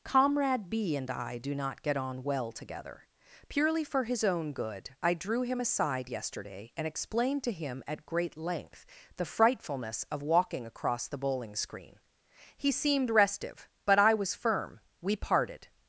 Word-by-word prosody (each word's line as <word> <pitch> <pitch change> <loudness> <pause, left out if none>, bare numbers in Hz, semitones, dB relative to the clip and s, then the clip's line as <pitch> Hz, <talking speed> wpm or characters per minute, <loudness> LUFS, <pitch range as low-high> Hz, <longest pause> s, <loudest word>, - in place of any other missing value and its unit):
Comrade 270 -5 +4
B 205 -8 0
and 130 -2 -3
I 125 -1 -5
do 140 +4 -4
not 135 -1 -4
get 145 -2 +1
on 130 -1 -4
well 135 -4 -1
together. 115 - -11 0.4
Purely 315 +2 +2
for 270 -3 0
his 240 -1 -1
own 170 -7 +1
good, 110 -2 -7
I 170 0 +4
drew 215 +9 -1
him 250 0 -1
aside 130 - +1
yesterday 100 -2 -7
and 160 -1 -2
explained 240 - -1
to 240 - 0
him 145 - -6
at 150 +1 -7
great 170 -1 -2
length 165 0 -6 0.3
the 180 - -2
frightfulness 145 - +2
of 145 -1 -6
walking 165 -5 +2
across 120 +1 -2
the 140 - -7
bowling 130 -5 -2
screen. 105 - -5 0.6
He 280 0 +2
seemed 275 -3 +2
restive, 200 -2 +3 0.2
but 200 0 +7
I 220 +2 +9
was 200 -2 0
firm. 225 -2 -1 0.2
We 200 +4 +1
parted - - 0
170 Hz, 165 wpm, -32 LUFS, -, 0.6 s, I